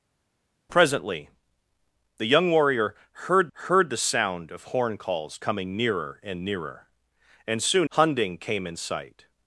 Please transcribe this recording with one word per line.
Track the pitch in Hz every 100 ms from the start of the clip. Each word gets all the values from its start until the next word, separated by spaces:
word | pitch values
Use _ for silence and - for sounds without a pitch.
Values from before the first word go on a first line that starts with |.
| _ _ _ _ _ _ _
Presently | 170 165 135 87 82 71 _ _ _ _ _ _ _ _ _
the | 113
young | 147 180
warrior | 160 143 123 107 - _
heard | - - 190 160
heard | - - 185 165
the | 117
sound | - 123 101 90 80
of | 90
horn | - 127 120 101
calls | - 85 76 -
coming | - 101 92
nearer | 98 120 92 73 -
and | 104 90
nearer; | 92 98 73 64 _ _ _ _ _ _ -
and | 113
soon | - 185 156
Hunding | - 160 127 98 85
came | - 104
in | 90 82
sight. | - 80 69 _ _ _